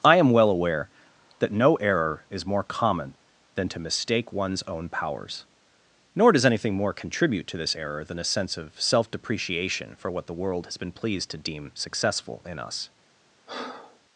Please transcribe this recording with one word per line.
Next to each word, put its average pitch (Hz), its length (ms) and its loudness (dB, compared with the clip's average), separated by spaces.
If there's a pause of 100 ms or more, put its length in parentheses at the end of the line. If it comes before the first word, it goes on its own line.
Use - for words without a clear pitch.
I 160 140 10
am 151 140 8
well 113 180 8
aware 85 400 0 (480)
that 113 140 0
no 123 240 4
error 82 560 0
is 92 120 -8
more 98 200 -2
common 85 500 -2 (400)
than 92 160 -2
to - 100 -8
mistake 113 540 -4
one's 95 300 -4
own 85 260 -8
powers; 67 560 -8 (720)
nor 220 160 8
does 139 120 6
anything 113 300 4
more 98 180 0
contribute 95 560 -2
to - 100 -8
this 80 180 -4
error 76 320 -6
than 85 160 -8
a - 120 -4
sense 95 240 -4
of 80 240 -12
self 117 300 2
depreciation 90 880 -6
for 95 140 -6
what 87 160 -6
the 85 100 -8
world 90 280 -4
has - 100 -10
been 87 160 -8
pleased 98 380 -4
to 80 80 -10
deem 76 360 -10
successful - 720 -4
in 85 140 -10
us. - 300 -10 (1300)